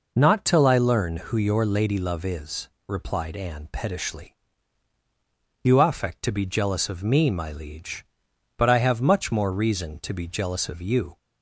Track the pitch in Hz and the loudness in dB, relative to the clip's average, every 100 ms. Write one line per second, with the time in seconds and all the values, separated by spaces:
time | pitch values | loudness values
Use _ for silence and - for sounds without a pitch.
0 | _ - 147 196 - 165 139 127 123 117 | _ 4 4 4 2 4 6 6 4 2
1 | 85 82 - 110 104 107 110 101 107 101 | 0 -4 -2 0 0 0 2 0 0 0
2 | 90 87 92 85 73 - - _ - 95 | -2 -4 -4 -6 -8 -12 -12 _ -8 -6
3 | - 90 80 98 92 76 76 - 104 87 | -4 -4 -4 -8 -8 -8 -8 -6 -6 -6
4 | - 78 76 _ _ _ _ _ _ _ | -8 -10 -16 _ _ _ _ _ _ _
5 | _ _ _ _ _ _ 127 127 160 - | _ _ _ _ _ _ 4 6 6 2
6 | 92 - - 104 98 107 101 95 - 87 | -8 -4 -4 -2 -2 0 0 0 -4 -4
7 | 104 139 156 90 80 76 76 78 - - | 0 2 2 0 -6 -8 -12 -12 -12 -14
8 | _ _ _ _ _ - 120 123 127 117 | _ _ _ _ _ 0 2 4 2 2
9 | 135 196 - 110 101 95 113 98 82 - | 2 2 2 0 0 0 0 0 -6 -10
10 | - 92 85 - 92 90 - 85 90 120 | -8 -6 -6 -4 -4 -4 -6 -6 -2 -2
11 | 82 - _ _ | -2 -12 _ _